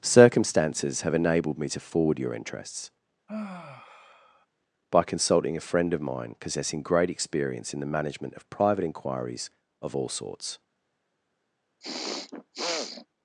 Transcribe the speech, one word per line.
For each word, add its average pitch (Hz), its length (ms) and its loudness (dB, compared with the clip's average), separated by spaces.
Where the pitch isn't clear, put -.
Circumstances 90 960 6
have 78 120 0
enabled 82 460 2
me 76 100 -4
to - 100 -8
forward 78 380 0
your 62 160 -4
interests, - 560 -12
by 85 120 6
consulting 82 540 0
a 76 40 -6
friend 87 320 0
of 78 80 -2
mine 64 380 -8
possessing 76 440 -6
great 87 280 0
experience 65 640 -6
in 71 80 -6
the 71 60 -6
management 73 480 -6
of - 140 -20
private 101 360 0
inquiries 64 680 -8
of 69 120 -8
all 67 160 -4
sorts. - 500 -10